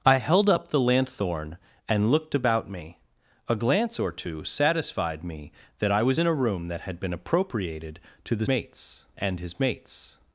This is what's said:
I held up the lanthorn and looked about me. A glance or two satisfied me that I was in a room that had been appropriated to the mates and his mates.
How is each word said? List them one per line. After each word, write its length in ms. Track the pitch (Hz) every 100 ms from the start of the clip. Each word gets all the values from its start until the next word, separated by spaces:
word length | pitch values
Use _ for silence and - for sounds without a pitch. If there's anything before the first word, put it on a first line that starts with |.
I 140 | 143 131
held 320 | 117 180 208
up 220 | 170 -
the 80 | 147
lanthorn 800 | 123 127 127 - 92 80 78 82 _ _ -
and 220 | 107 107
looked 240 | 151 156
about 340 | 139 123 113 -
me. 340 | 95 80 - _ _ _ _ -
A 80 |
glance 440 | 113 117 170 233 -
or 120 | 95
two 320 | - 90 78
satisfied 800 | 78 - 147 165 - - 85 80
me 280 | 87 78 76 - - _
that 140 | 104
I 100 | 101
was 180 | 123 135
in 100 | 170
a 140 | 151
room 280 | 120 92 85
that 140 | 85
had 180 | - 85
been 120 | 92
appropriated 840 | 87 - 170 190 110 87 80 78 78 - _
to 140 | - 110
the 100 | 110
mates 600 | 127 - - - - _ -
and 220 | 98 90
his 200 | 87 -
mates. 600 | 135 - - - - - _